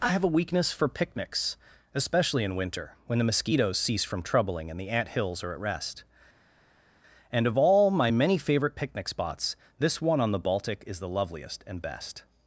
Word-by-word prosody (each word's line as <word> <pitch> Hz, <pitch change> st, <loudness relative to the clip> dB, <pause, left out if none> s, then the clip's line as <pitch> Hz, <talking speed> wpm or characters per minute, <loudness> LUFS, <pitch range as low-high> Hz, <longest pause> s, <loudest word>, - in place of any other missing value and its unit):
I -, -, +4 dB
have 195 Hz, +1 st, +1 dB
a 170 Hz, -4 st, +3 dB
weakness 175 Hz, +1 st, +2 dB
for -, -, +1 dB
picnics, -, -, -3 dB, 0.4 s
especially 140 Hz, -1 st, +2 dB
in 95 Hz, -2 st, -3 dB
winter, 95 Hz, -1 st, -5 dB
when 120 Hz, 0 st, -1 dB
the -, -, +3 dB
mosquitoes 110 Hz, -3 st, +3 dB
cease 105 Hz, -6 st, +2 dB
from 90 Hz, -, -5 dB
troubling 85 Hz, -4 st, 0 dB
and 85 Hz, -, -9 dB
the 95 Hz, -, -8 dB
ant 115 Hz, 0 st, 0 dB
hills 90 Hz, -3 st, -3 dB
are 90 Hz, 0 st, -5 dB
at -, -, -11 dB
rest; -, -, -5 dB, 1.2 s
and 120 Hz, -1 st, +1 dB
of 120 Hz, -, +1 dB
all 195 Hz, +7 st, +7 dB
my 160 Hz, -11 st, +3 dB
many 145 Hz, +11 st, +4 dB
favourite 145 Hz, 0 st, +1 dB
picnic 145 Hz, -3 st, -7 dB
spots -, -, -2 dB, 0.2 s
this 155 Hz, +3 st, +3 dB
one 160 Hz, -2 st, +2 dB
on 115 Hz, -3 st, +2 dB
the 100 Hz, -, 0 dB
Baltic 100 Hz, +4 st, -2 dB
is 100 Hz, -4 st, -8 dB
the 95 Hz, -2 st, -8 dB
loveliest 85 Hz, -6 st, -5 dB
and 90 Hz, -2 st, -10 dB
best. -, -, -9 dB
115 Hz, 195 wpm, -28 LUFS, 95-150 Hz, 1.2 s, all